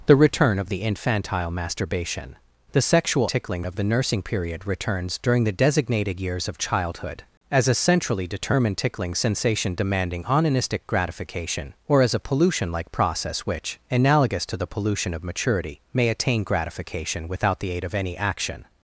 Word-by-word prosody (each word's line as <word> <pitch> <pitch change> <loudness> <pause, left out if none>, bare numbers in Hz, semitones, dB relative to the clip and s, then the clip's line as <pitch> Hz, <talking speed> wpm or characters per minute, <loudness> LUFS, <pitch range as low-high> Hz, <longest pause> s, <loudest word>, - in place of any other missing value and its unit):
The 145 - +11
Return 145 -6 +5
of 100 -1 -4
the 95 -3 -3
Infantile 100 -5 -1
Masturbation. 85 0 -4 0.4
The - - +4
sexual - - +4
tickling 90 0 -3
of 90 0 -7
the 100 - -2
nursing 115 +1 +1
period 85 +1 -5
returns 90 -2 -3
during 120 -2 +2
the 110 - +1
designated 110 - +1
years 90 -1 -3
of - - -7
childhood - - -3 0.3
as 135 -2 +4
a 125 - +5
centrally 160 - +2
determined 105 +2 0
tickling 85 +1 -3
sensation 110 -3 +1
demanding 95 -3 -2
onanistic 135 -1 +2
gratification, - - -3
or 140 -2 +6
as 120 - +3
a - - +1
pollution 145 - +1
like 85 0 -5
process - - -1
which, - - -5
analogous 135 +1 +4
to - - -5
the - - -4
pollution 100 -4 -2
of 80 - -9
maturity, 80 -3 -2
may 125 -2 +3
attain 115 0 +1
gratification 85 -3 -4
without 95 +1 0
the 95 - -4
aid 90 +1 -4
of 90 - -6
any 95 -3 -3
action. 100 -1 -3
100 Hz, 160 wpm, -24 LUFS, 90-125 Hz, 0.4 s, The